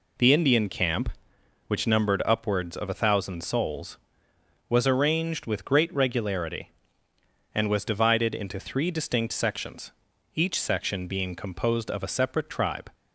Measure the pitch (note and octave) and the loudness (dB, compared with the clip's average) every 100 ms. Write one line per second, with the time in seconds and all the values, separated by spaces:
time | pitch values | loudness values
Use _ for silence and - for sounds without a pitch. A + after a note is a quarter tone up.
0 | _ - B2 D#3 D3+ A#2 G#2 - E2+ E2+ | _ 4 6 6 6 4 2 0 0 2
1 | - - _ _ _ _ _ G#2 - A2 | -2 -4 _ _ _ _ _ -2 2 2
2 | G#2 G2 - A2+ - F#2+ F2 - F#2+ F#2+ | 4 0 2 0 0 -2 -4 -6 -6 -2
3 | A2 G2+ F#2+ F2 - B2 F2 D2 E2+ - | 2 2 0 -8 -4 -2 -2 -4 -10 -16
4 | _ _ _ _ _ _ _ A#2+ B2 C3 | _ _ _ _ _ _ _ 2 4 2
5 | D3 D#3+ E3 D#3+ - G#2 - C#3+ E3+ C#3 | 2 2 -2 -4 -4 -4 2 2 2 0
6 | C3 A#2+ G#2 F#2+ E2 E2+ - _ _ _ | 0 0 0 -2 -2 -6 -12 _ _ _
7 | _ _ _ _ _ A2 G#2+ G#2 - G#2 | _ _ _ _ _ -2 2 0 0 2
8 | A2+ A2+ A#2 A2+ G2 G2 - C3 E3+ D#3+ | 4 4 2 -2 -6 -6 -4 -2 -2 -4
9 | - A#2+ A2+ - A2 - - E2+ - _ | -2 -2 0 -2 -2 -2 -10 -12 -18 _
10 | _ _ _ - F#3 - - F#2 - F#2+ | _ _ _ -2 -2 -2 -2 -2 0 -4
11 | F2+ F#2+ F#2 F2+ G2 F2+ A#2+ A#2 A2+ G2+ | -4 -4 -4 -6 -8 -2 0 0 -2 -6
12 | G2 - B2+ D#3 - - F#2 - - _ | -4 -2 -2 -2 -6 -2 -2 -2 -12 _
13 | _ | _